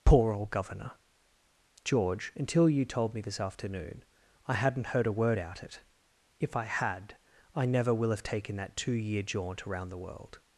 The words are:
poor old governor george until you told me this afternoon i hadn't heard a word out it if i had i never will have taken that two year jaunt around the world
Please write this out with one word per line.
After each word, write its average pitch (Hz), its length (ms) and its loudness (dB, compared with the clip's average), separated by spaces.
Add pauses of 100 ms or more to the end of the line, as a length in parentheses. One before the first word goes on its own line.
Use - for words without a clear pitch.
poor 113 280 8
old 104 160 -4
governor 98 440 -4 (880)
george 101 520 0
until 165 340 4
you 139 160 2
told 113 280 -2
me 110 80 -6
this 104 180 -8
afternoon 95 640 -6 (440)
i 135 60 0
hadn't 127 340 0
heard 120 200 2
a 110 40 2
word 113 280 2
out 87 260 -8
it - 180 -16 (580)
if - 180 -2
i 113 80 -2
had 101 520 -4 (380)
i 131 120 2
never 123 260 2
will 113 180 2
have 104 120 -2
taken 104 340 -4
that 98 200 -6
two - 160 -2
year 107 300 0
jaunt 92 440 -6
around 92 220 -6
the 90 80 -10
world - 420 -12 (180)